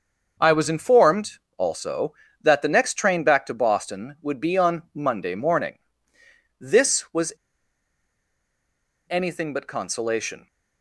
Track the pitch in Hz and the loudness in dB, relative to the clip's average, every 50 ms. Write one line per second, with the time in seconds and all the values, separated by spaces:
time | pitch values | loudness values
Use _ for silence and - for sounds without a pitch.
0 | _ _ _ _ _ _ _ _ 156 160 160 156 147 139 165 151 - - 254 240 | _ _ _ _ _ _ _ _ 2 4 4 2 0 -2 -4 -6 0 4 6 6
1 | 190 151 175 208 214 - - _ _ _ _ - 92 85 80 - - 82 69 - | 8 6 4 2 -6 -10 -14 _ _ _ _ -4 -4 -4 -4 -6 -8 -8 -4 -4
2 | 127 151 _ _ _ _ _ _ - 151 147 143 - 147 160 220 262 - - - | -6 -6 _ _ _ _ _ _ 2 2 4 4 2 0 2 2 0 0 -6 -2
3 | - 202 180 170 151 151 147 135 - - 120 113 127 113 104 98 - - 104 95 | 0 0 0 2 4 4 2 2 0 -6 -4 0 2 2 2 0 -2 -8 -12 -12
4 | 107 135 143 _ - 147 143 120 151 165 180 190 180 170 170 160 - _ _ 151 | -12 -14 -16 _ -8 -8 -6 -4 -4 -2 0 2 2 2 0 -2 -10 _ _ -4
5 | 147 139 117 98 87 90 90 101 127 160 170 151 101 69 - _ _ _ _ _ | -4 -4 -4 -4 -6 -6 -6 -4 -2 -2 0 0 -2 -6 -10 _ _ _ _ _
6 | _ _ _ _ _ _ _ _ _ _ _ _ 131 131 156 240 277 - - - | _ _ _ _ _ _ _ _ _ _ _ _ -6 2 2 4 4 4 -2 -4
7 | - _ - 165 165 156 - _ _ _ _ _ _ _ _ _ _ _ _ _ | -6 _ -4 -2 -2 -2 -6 _ _ _ _ _ _ _ _ _ _ _ _ _
8 | _ _ _ _ _ _ _ _ _ _ _ _ _ _ _ _ _ _ _ _ | _ _ _ _ _ _ _ _ _ _ _ _ _ _ _ _ _ _ _ _
9 | _ _ 175 180 185 175 151 - 165 156 131 - - - - 123 95 - - - | _ _ -4 -4 -4 -4 -6 -6 -8 -6 -6 -8 -10 -8 -8 -8 -8 -6 -6 -6
10 | 113 113 113 113 104 - - - _ _ _ _ _ _ _ _ | -2 -2 -2 -2 -4 -6 -12 -14 _ _ _ _ _ _ _ _